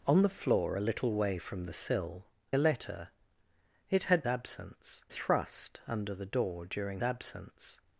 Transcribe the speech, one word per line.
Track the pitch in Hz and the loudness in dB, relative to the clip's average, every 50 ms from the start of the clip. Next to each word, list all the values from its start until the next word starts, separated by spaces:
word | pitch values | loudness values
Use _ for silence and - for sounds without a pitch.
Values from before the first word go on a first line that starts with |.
| - | 4
On | - 151 185 196 | 6 6 6 6
the | 190 | 4
floor, | - - - 131 117 98 87 82 90 | 0 -2 2 4 4 4 4 2 0
a | 98 | 0
little | 104 110 107 - - 120 104 | 0 0 0 2 0 2 2
way | 104 104 101 95 | 2 2 2 0
from | 90 - - 113 92 90 | -2 -4 -6 -6 -6 -6
the | - - | -4 -2
sill, | - - - 131 101 87 82 85 95 - _ _ _ _ _ | -2 0 2 2 0 0 -2 -6 -10 -14 _ _ _ _ _
a | - | 0
letter. | 135 151 160 135 - - - 92 90 85 - _ _ _ _ _ _ _ _ _ _ _ _ _ _ _ _ | 4 4 4 2 2 -4 -8 -8 -10 -10 -14 _ _ _ _ _ _ _ _ _ _ _ _ _ _ _ _
It | 196 190 - | 0 0 4
had | - 185 165 - | 4 2 4 4
absence | 120 127 123 120 - - - 92 90 - _ - - - - _ _ | 0 -2 -2 -4 -8 -10 -10 -10 -12 -14 _ -16 -18 -18 -18 _ _
thrust | - - - - 175 117 78 - - - - - _ - - | -12 -6 2 2 4 2 2 -2 -8 -10 -12 -12 _ -14 -6
under | - 117 107 104 101 98 | -4 -2 -2 -2 -4 -4
the | 92 98 | -6 -6
door | 98 - 127 113 95 87 87 87 | -2 0 0 0 0 -2 -6 -8
during | 92 - 107 101 98 98 95 | -6 -4 -4 -4 -4 -2 -2
absence. | 117 123 127 117 - - - 92 87 87 _ _ - - - _ _ _ _ | -2 -2 -2 -2 -6 -10 -10 -10 -14 -14 _ _ -18 -18 -18 _ _ _ _